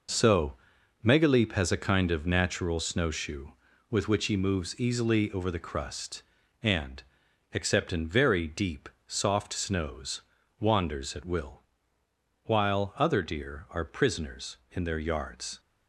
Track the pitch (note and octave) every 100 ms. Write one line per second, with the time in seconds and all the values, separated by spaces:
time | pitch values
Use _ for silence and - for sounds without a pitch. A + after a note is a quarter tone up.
0 | - - A#2 F#2+ D2 - _ _ _ _
1 | G#2+ D3 D#3+ B2+ A2 - F2 G2 - F#2+
2 | F2+ E2 D#2+ F2+ F2+ - F2+ E2 - F#2
3 | E2+ D#2 - D2 D2 _ _ _ _ G#2+
4 | G2 G#2 - G2+ F#2+ G2 E2+ - B2 A#2+
5 | A#2 A2 G#2 G2 F2+ F2 - D#2+ C2+ -
6 | - - _ _ _ _ A2+ F2+ C#2 C2+
7 | - _ _ _ _ - - G#2+ - F2
8 | D#2+ G2+ C#3 F#2 D#2+ D2+ G2 C#2 - _
9 | _ - G#2 G2+ - - - F#2+ D2+ C2+
10 | C2+ - _ _ _ _ G#2 G#2+ E2+ C#2+
11 | C#2 - E2 F2 C#2+ - _ _ _ _
12 | _ _ _ _ - G#2+ G2+ G2+ G2 -
13 | D#3 B2+ D#2 D#2 C#2 C#2+ - F2 E2 -
14 | C3+ F#2+ C#2+ B1+ - - _ - E2+ D#2+
15 | D#2 D#2 C#2+ - - - _ _